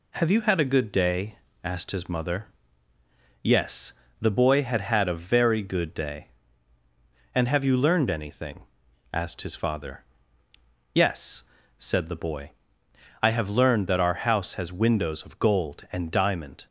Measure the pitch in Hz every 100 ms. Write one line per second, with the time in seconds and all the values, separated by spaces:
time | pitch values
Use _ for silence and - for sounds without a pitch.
0 | _ - 165 214 220 185 135 135 110 98
1 | 90 90 107 - _ _ 87 90 - 95
2 | - 82 82 90 - _ _ _ _ _
3 | _ _ _ _ - 113 - - - -
4 | _ _ 110 101 127 139 123 117 101 110
5 | 95 85 87 120 120 110 95 92 82 -
6 | 76 73 - _ _ _ _ _ _ _
7 | _ _ _ 131 123 143 135 127 143 180
8 | 117 80 76 - 76 69 - _ _ _
9 | _ 82 85 - 87 - 82 76 69 67
10 | _ _ _ _ _ _ _ _ _ 160
11 | 160 - - - - _ _ _ - 95
12 | 82 82 82 73 73 _ _ _ _ _
13 | - _ 113 117 101 104 131 113 95 90
14 | 90 87 117 110 92 - 85 90 117 113
15 | 85 78 - - 113 101 78 71 - 92
16 | 82 95 98 92 71 67 -